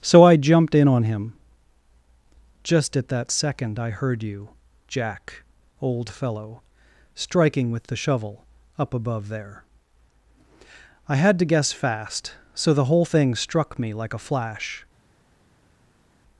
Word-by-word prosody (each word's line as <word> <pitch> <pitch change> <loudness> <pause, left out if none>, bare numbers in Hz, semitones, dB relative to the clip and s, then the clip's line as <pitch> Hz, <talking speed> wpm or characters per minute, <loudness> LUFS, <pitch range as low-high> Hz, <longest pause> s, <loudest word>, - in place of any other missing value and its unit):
So 175 -1 +10
I 175 -1 +10
jumped 160 +1 +4
in 145 -1 +7
on 125 -4 +4
him. 110 0 -4 1.3
Just 155 -4 +1
at 130 0 -3
that 125 -4 -4
second 130 -7 -2
I 115 -1 -5
heard 115 +2 -4
you, 105 -1 -10 0.4
Jack, - - -7 0.4
old 120 -3 -4
fellow, 110 -1 -9 0.5
striking 150 -8 +1
with 115 -1 -8
the - - -6
shovel 115 -5 -4 0.3
up - - -4
above 115 -4 -5
there. 105 -1 -12 1.4
I 145 - -1
had 195 +8 +4
to 180 - +3
guess 155 -5 +2
fast, 110 -1 -5 0.2
so 160 - +2
the 145 -2 +2
whole 170 +5 +3
thing 150 -6 +2
struck 155 +7 -3
me 115 -4 -5
like 110 +2 -8
a - - -7
flash. 115 -5 -6
125 Hz, 135 wpm, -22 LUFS, 110-150 Hz, 1.4 s, So